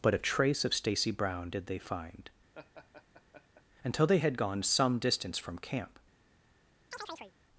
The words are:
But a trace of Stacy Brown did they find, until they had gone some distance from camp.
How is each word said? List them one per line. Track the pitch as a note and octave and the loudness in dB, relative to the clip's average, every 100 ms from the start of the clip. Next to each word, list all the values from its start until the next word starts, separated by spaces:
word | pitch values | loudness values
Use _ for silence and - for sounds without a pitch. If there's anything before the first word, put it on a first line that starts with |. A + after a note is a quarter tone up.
But | A2+ | 4
a | G2 | 4
trace | - - C#3 D3 | 2 4 4 4
of | B2 | 0
Stacy | - - G2+ A#2 | 0 0 2 0
Brown | G2+ G2 F2+ F2 | 0 -2 -2 -4
did | G2 F#2 | -6 -4
they | F#2 | -6
find, | - F#2 E2 F#2+ - _ _ D#3 - D#3 - D3 _ - _ - _ - _ - | -4 -6 -6 -14 -18 _ _ -20 -18 -20 -20 -20 _ -20 _ -20 _ -20 _ -6
until | B2+ - D#3 | -4 2 4
they | F#3+ | 6
had | D3+ B2 | 4 0
gone | G#2 G2+ | 0 0
some | - - C3 A#2+ | 2 2 4 2
distance | B2 - F#2+ - | 0 0 -4 -6
from | - E2+ | -8 -10
camp. | - C3 F#2 - _ _ _ _ _ _ _ _ _ A#4 G#4 E4 G#3 _ _ | -6 -6 -6 -16 _ _ _ _ _ _ _ _ _ -14 -12 -12 -16 _ _